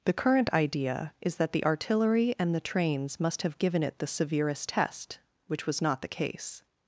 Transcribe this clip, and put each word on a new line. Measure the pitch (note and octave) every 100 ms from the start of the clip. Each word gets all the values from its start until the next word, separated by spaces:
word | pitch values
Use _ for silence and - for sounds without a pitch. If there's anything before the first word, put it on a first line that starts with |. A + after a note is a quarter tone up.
The | -
current | F3 B3+ C4 A#3
idea | D#3+ D3+ D3 C3 B2+ D#3 _
is | F3+
that | - D#3+
the | -
artillery | - D#3 - A3 A3 A3+ A#3 -
and | F3
the | E3
trains | - F#3+ E3+ C#3 C#3 -
must | E3 -
have | F3 -
given | F3+ E3+
it | D3 -
the | D3
severest | - D3+ D3+ D3+ C#3+ -
test, | - - - - - _ _ -
which | D3+ -
was | C#3+
not | D#3 C3+
the | -
case. | - D#3 - - - _ _